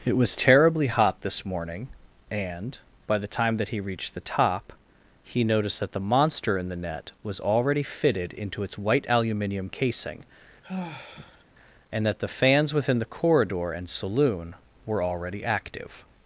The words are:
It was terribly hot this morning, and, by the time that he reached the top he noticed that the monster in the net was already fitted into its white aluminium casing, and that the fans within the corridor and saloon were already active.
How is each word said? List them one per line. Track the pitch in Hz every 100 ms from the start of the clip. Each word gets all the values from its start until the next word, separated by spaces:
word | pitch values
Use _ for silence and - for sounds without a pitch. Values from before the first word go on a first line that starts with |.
It | 127 113
was | 120
terribly | - - 131 165 160 135
hot | 117 104 -
this | 98 -
morning, | 101 90 82 87 131 - - _ _
and, | 104 92 87 110 - _ _ -
by | 107
the | 104
time | - 113 113
that | 104
he | 110
reached | 98 92 -
the | -
top | - - 120 92 - - _ _ _ _
he | - 127
noticed | 110 110 104 -
that | 101
the | 98
monster | 98 123 156 - - 95
in | 90
the |
net | 87 85 80 - _
was | 107 95
already | 98 110 131 147
fitted | 139 - 143 92 90
into | - 101 -
its | 98 -
white | 101 135 -
aluminium | 120 113 107 101 98 95
casing, | - 131 - - 78 - - - - - 190 170 131 - - - - _ _ - - _
and | 110
that | 107 101
the | 101
fans | - 131 139 151
within | 151 135 123
the |
corridor | 113 - 170 156 95 92 85
and | 82 92
saloon | - 98 113 143 92 85 90 _ _
were | - 104
already | 90 87 90 87
active. | 113 104 - - - - - _